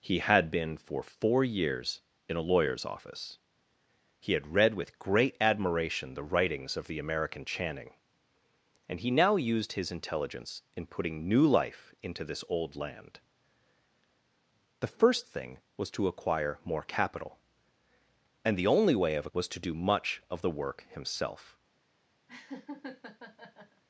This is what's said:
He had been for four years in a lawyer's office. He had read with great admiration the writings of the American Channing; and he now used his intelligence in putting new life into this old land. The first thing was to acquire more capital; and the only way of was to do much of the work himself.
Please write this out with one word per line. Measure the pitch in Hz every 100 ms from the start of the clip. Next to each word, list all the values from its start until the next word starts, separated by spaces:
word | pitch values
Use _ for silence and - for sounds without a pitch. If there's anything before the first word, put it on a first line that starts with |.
He | - 87
had | - 104 82
been | 85 80 78
for | - 71
four | - - 110 127
years | 131 104 76 64 - - _ _ -
in |
a | 85 82
lawyer's | 90 73 62
office. | - - - - - - _ _ _ _ _ _ _ _
He | -
had | 82 71
read | 90 110
with | 104 78 _
great | - 101 135 -
admiration | 110 107 92 82 82 - 67
the | 67
writings | 73 87 92 73 67
of | - 78
the | 78
American | 73 80 78 73
Channing; | 67 - 87 69 58 - _ _ _ _ _ _ _ _ -
and | 87
he | 120
now | 127 185
used | 202 117 113 104
his | - 87
intelligence | 85 - 78 71 60 57 - _
in | - 85
putting | - 87 80 82
new | 117
life | 151 101 64 - - _
into | 90 85
this | 76 76 -
old | 85 80
land. | 73 73 - - - _ _ _ _ _ _ _ _ _ _ _ _ _ _ _ _
The | 110
first | - 233 240 -
thing | - 64 65 _ -
was | 98
to | - 95
acquire | - - 80 76 71
more | 87 78
capital; | - - 98 - - - _ _ _ _ _ _ _ _ _ _
and | 113 95
the | 92
only | 160 208
way | 113 85
of | 76 73
was | 90 87
to | 87
do | 87
much | 80 92 101 - - _
of | 87
the | 90
work | 73 69 - -
himself. | - - - - - - _ _ _ _ _ _ _ _ 247 - 262 - 269 269 262 233 214 226 - 233 - 208 _